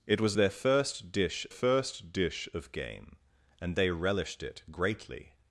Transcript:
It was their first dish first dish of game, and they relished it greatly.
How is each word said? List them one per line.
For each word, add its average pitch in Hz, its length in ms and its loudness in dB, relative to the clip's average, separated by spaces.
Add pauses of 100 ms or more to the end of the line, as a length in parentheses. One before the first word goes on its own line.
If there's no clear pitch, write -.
It 104 120 6
was 107 160 4
their 98 160 6
first 135 640 0
dish 90 360 0
first 127 640 0
dish 87 420 0
of 80 180 -8
game, 55 440 -10 (440)
and 87 160 -4
they 95 140 4
relished 90 540 0
it - 280 -10
greatly. 87 640 -4 (160)